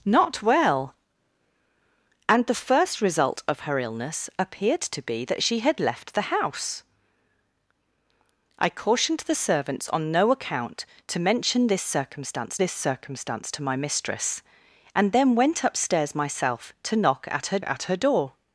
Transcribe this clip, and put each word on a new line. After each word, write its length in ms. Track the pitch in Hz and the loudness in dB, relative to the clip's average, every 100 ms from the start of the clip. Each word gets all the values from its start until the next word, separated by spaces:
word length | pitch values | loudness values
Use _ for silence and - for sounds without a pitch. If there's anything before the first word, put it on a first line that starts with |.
Not 360 | 202 247 349 - | 6 4 4 2
well! 540 | 208 294 269 135 135 _ _ _ _ _ _ _ _ _ _ _ _ _ - | 4 4 4 2 -2 _ _ _ _ _ _ _ _ _ _ _ _ _ 4
And 200 | 233 240 | 4 4
the 140 | 240 | -2
first 400 | - 262 359 - | 2 4 4 2
result 420 | 202 165 135 - - | 0 2 2 0 -4
of 140 | 147 | -4
her 160 | 156 139 | -2 -2
illness 520 | 120 113 131 - - - | -2 -4 -6 -8 -8 -4
appeared 420 | 185 - 202 349 | -4 0 0 0
to 200 | - - | -4 -8
be 240 | - - | -6 -6
that 180 | - - | -4 -2
she 160 | - 233 | 0 0
had 200 | 247 311 | 0 2
left 360 | 131 120 - | -2 -2 -4
the 180 | - - | -4 -2
house! 480 | 403 165 - - - _ _ _ _ _ _ _ _ _ _ _ _ _ _ _ _ _ _ | -2 -2 -4 -8 -10 _ _ _ _ _ _ _ _ _ _ _ _ _ _ _ _ _ _
I 120 | 175 | -2
cautioned 500 | - - 240 - 320 | 0 0 2 2 -2
the 160 | - | -2
servants 540 | 311 - 156 139 139 - | -2 0 0 0 -6 -4
on 220 | 160 156 | -2 0
no 200 | 165 214 | 2 4
account 540 | 262 - 139 120 - - - - | 2 -2 -4 -6 -10 -16 -18 -8
to 120 | - | -2
mention 480 | 175 240 175 247 240 | 0 2 2 2 4
this 160 | 190 | 2
circumstance 760 | - 151 135 - 135 131 117 - | 0 -2 -4 -10 -8 -8 -8 -2
this 160 | 185 | -2
circumstance 760 | - 147 131 - 135 - 113 - | 0 -2 -2 -8 -10 -6 -6 -8
to 100 | - | -6
my 140 | 139 131 | -4 -2
mistress, 680 | 143 - - - - - _ _ _ _ _ | -2 -4 -4 -4 -4 -6 _ _ _ _ _
and 180 | - 202 | 0 2
then 220 | 247 269 | 4 4
went 300 | 233 269 330 | 4 2 2
upstairs 500 | 247 - - 170 147 | -2 -2 -2 0 0
myself 600 | 151 147 - 135 120 - _ | -2 -4 -2 -2 -2 -10 _
to 120 | - 220 | -4 2
knock 300 | 165 135 - | 2 0 -4
at 200 | 131 - | -6 -2
her 120 | 196 | -4
at 220 | - 131 | -4 -6
her 120 | - 185 | -4 0
door. 360 | 269 226 135 _ _ | 2 2 -2 _ _